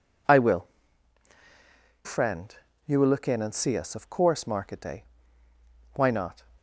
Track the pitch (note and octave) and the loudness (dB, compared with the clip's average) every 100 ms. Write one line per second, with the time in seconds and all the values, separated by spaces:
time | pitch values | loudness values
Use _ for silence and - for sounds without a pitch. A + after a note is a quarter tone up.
0 | _ _ - C#3+ A#2 F2 - _ _ _ | _ _ 4 6 6 0 -4 _ _ _
1 | _ _ _ - - - _ _ _ _ | _ _ _ -20 -20 -20 _ _ _ _
2 | - - A#2+ E2+ G2 - _ _ - C#3+ | -8 -2 -2 -2 -12 -20 _ _ -2 2
3 | C3+ C3+ - A#2 G#2+ - D3 G2+ - G#2+ | 4 2 -2 -4 -4 -4 -2 -2 -6 -14
4 | - - F3 D#3 - G#2 - G2+ F2+ E2 | -12 0 0 0 -6 -6 -8 -12 -12 -14
5 | - _ _ _ _ _ _ - - - | -18 _ _ _ _ _ _ -20 -16 -2
6 | C3 G#2+ E2+ - _ _ | -2 -2 -8 -14 _ _